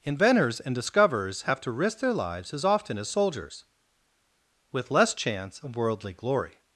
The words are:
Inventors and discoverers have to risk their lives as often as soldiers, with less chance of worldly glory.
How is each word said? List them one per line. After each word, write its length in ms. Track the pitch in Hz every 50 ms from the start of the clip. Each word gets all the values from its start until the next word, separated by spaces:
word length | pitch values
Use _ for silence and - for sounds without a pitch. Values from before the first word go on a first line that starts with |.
| _
Inventors 560 | 147 147 139 190 240 262 226 151 120 110 -
and 140 | - 139 123
discoverers 680 | 123 117 - - 202 208 190 135 107 95 95 98 - -
have 180 | - 135 -
to 100 | - 131
risk 280 | 113 123 170 220 220 -
their 140 | 269 254 226
lives 400 | 160 98 87 85 90 90 - -
as 120 | 143 151
often 320 | 190 208 208 - - 120
as 100 | 101 104
soldiers, 580 | - - 202 202 196 151 101 78 - - - _ _ _ _ _ _ _ _ _ _ _ _ _ _ _ _ _ _ _ _ _ _
with 180 | - 131 117 -
less 240 | 135 170 226 220 -
chance 460 | - - 123 107 95 95 95 - -
of 160 | - 139 117
worldly 380 | 120 117 113 110 101 104 101 87
glory. 480 | - - 123 139 123 87 76 - _ _ _ _